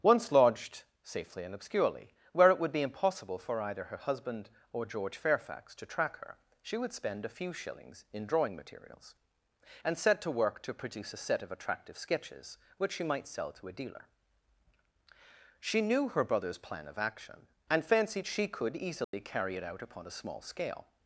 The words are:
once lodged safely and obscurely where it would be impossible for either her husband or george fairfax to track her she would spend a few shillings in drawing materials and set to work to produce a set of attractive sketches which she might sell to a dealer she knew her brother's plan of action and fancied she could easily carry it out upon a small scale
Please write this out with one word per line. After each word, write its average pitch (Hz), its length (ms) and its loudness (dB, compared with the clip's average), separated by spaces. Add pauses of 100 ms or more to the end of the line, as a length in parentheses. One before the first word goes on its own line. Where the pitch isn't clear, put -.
once 233 280 8
lodged 123 520 6 (200)
safely - 400 -6
and 92 100 -8
obscurely 101 580 0 (220)
where 180 160 12
it 185 100 6
would 160 120 2
be 151 100 2
impossible 131 560 0
for 113 240 -2
either 101 240 -4
her 101 120 -8
husband 117 520 -4 (240)
or 117 120 -2
george 101 300 -4
fairfax - 600 -2
to - 100 -12
track - 320 -2
her - 200 -14 (260)
she - 140 -4
would 240 160 -2
spend 104 300 -4
a 110 140 -8
few 180 160 -4
shillings - 640 -12
in 107 120 -6
drawing 131 300 0
materials - 600 -16 (680)
and 165 140 0
set 208 240 4
to 165 100 -2
work 113 320 2
to 123 120 -6
produce 113 400 -8
a - 80 -12
set 107 200 0
of 95 80 -12
attractive - 460 -6
sketches - 600 -6 (180)
which 190 160 -2
she - 100 -6
might 143 240 -2
sell - 260 -6
to - 160 -12
a 92 40 -10
dealer - 360 -10 (1500)
she - 200 2
knew 247 280 2
her 139 160 2
brother's 95 340 0
plan 78 300 -10
of 76 100 -10
action 104 480 -6 (240)
and 160 140 4
fancied 214 420 2
she - 220 -2
could 117 280 -4
easily - 440 -6
carry 95 360 -4
it 87 80 -6
out 87 160 -8
upon 87 260 -12
a 85 100 -12
small - 260 -8
scale - 460 -8 (160)